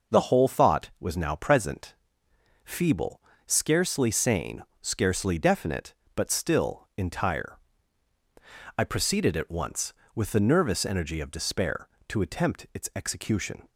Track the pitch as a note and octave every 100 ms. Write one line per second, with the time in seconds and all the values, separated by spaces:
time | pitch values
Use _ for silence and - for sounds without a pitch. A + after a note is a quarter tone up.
0 | _ G#2+ - B2+ C3 - B2+ D2+ - -
1 | F#2 E2+ D2+ D2+ - C#3+ F2+ C2+ - _
2 | _ _ _ _ _ _ - - F3 F#2
3 | - - _ _ - - - D#3+ F3+ -
4 | A#2+ - B2+ G2 A1+ A1+ - _ - -
5 | F#2+ F#2 G2 E2+ E3+ G3 E2+ C2+ - _
6 | _ - - - - D3+ C2 - _ -
7 | F#2 - G2 D2 - - _ _ _ _
8 | _ _ _ _ - - - - A2+ -
9 | - G3 G2 D#2 - E2+ C2 - - _
10 | _ - G#2 A2 G#2 E3+ C#3 E2+ G2+ F#2+
11 | D#2 D#2+ C#2+ E2 - - F2 - - _
12 | - A2 F2+ - E3+ G2 - - - E2
13 | - - - G#2 - - -